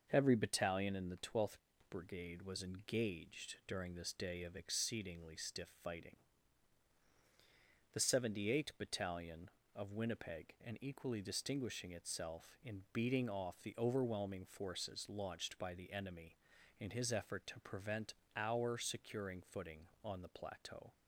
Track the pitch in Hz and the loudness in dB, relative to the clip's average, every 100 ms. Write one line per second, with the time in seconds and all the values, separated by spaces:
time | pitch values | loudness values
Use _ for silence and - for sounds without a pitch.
0 | _ 143 139 120 107 - 101 95 101 98 | _ 8 10 8 8 4 4 4 2 2
1 | 90 90 - 117 104 - _ _ _ 98 | -2 -4 0 2 2 0 _ _ _ -6
2 | 90 92 87 87 98 90 92 95 - 113 | -4 -6 -6 -6 -6 -4 -4 -6 0 2
3 | 113 85 80 - - - - 95 90 87 | 2 0 -8 -10 -10 -10 -4 -4 -2 -4
4 | 85 - 95 87 87 87 - - - 113 | -6 -4 -4 -2 -4 -8 -2 0 0 0
5 | 92 85 82 80 - - 85 - 85 85 | -4 -8 -10 -8 -6 -6 -8 -6 -4 -4
6 | - - _ _ _ _ _ _ _ _ | -8 -18 _ _ _ _ _ _ _ _
7 | _ _ _ - - - - _ _ - | _ _ _ -20 -20 -20 -20 _ _ 2
8 | - 131 123 104 101 143 147 - 104 - | 6 6 4 2 4 4 2 -6 -4 0
9 | 92 87 85 82 95 _ _ - 101 104 | 0 -2 -4 -8 -12 _ _ -8 -4 0
10 | 113 110 - 80 80 - 120 110 135 135 | 0 0 -4 -8 -10 -12 -10 -6 -6 -4
11 | 139 113 98 - - 139 117 - 92 85 | -2 -2 -2 -2 0 0 0 -4 -6 -8
12 | - - 82 82 - - 123 98 95 117 | -6 -4 -4 -6 -12 -14 -10 -10 -2 2
13 | 120 131 123 98 90 - 107 101 117 131 | 4 4 2 0 -2 -4 -8 2 4 6
14 | 123 104 98 95 90 - 98 87 - - | 4 2 0 -4 -8 -4 -4 -2 -4 -6
15 | - 104 98 87 - - 92 90 92 101 | -6 -2 -2 -2 -6 -2 -4 -4 -4 -4
16 | 95 85 82 - _ - - - 110 120 | -2 -6 -12 -18 _ -20 -20 -8 -4 0
17 | 123 110 - 98 - - - 101 104 107 | 2 2 0 -6 -6 -12 -8 -6 -2 -2
18 | 107 - _ 113 107 120 120 120 - - | -2 -12 _ -2 2 4 2 0 -2 -4
19 | - 110 98 92 - - 82 78 85 - | -4 -4 -2 -4 -6 -6 -6 -10 -16 -8
20 | 110 92 87 - - - - - 117 _ | -4 -4 -6 -8 -8 -8 -10 -10 -12 _